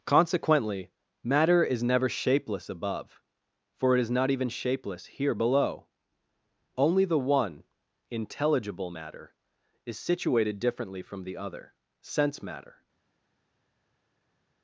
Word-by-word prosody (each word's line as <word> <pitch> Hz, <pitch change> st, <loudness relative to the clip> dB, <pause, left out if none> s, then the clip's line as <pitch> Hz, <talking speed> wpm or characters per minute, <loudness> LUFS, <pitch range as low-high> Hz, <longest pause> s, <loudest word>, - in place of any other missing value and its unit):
Consequently, 150 Hz, -, +3 dB, 0.3 s
matter 160 Hz, +7 st, +5 dB
is 120 Hz, -2 st, -1 dB
never 125 Hz, +1 st, +3 dB
shapeless 115 Hz, -10 st, -1 dB
above; 100 Hz, +1 st, -6 dB, 0.5 s
for 130 Hz, -1 st, +3 dB
it 125 Hz, -, +4 dB
is 120 Hz, -, -2 dB
not 130 Hz, +2 st, +2 dB
even 130 Hz, -2 st, 0 dB
shapeless 115 Hz, -7 st, -4 dB
here 140 Hz, -3 st, -1 dB
below. 125 Hz, +6 st, +1 dB, 0.9 s
Only 165 Hz, +9 st, +4 dB
the 170 Hz, -5 st, +2 dB
one 130 Hz, -, 0 dB, 0.4 s
(intelligible 110 Hz, -, -2 dB
matter) 80 Hz, -2 st, -12 dB, 0.5 s
is 115 Hz, -2 st, -7 dB
situated 115 Hz, -12 st, +1 dB
differently 95 Hz, -6 st, -2 dB
from 95 Hz, 0 st, -10 dB
the 95 Hz, 0 st, -8 dB
other -, -, -9 dB, 0.3 s
(sense 145 Hz, -1 st, -1 dB
matter). -, -, -12 dB
125 Hz, 110 wpm, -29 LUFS, 105-140 Hz, 0.9 s, matter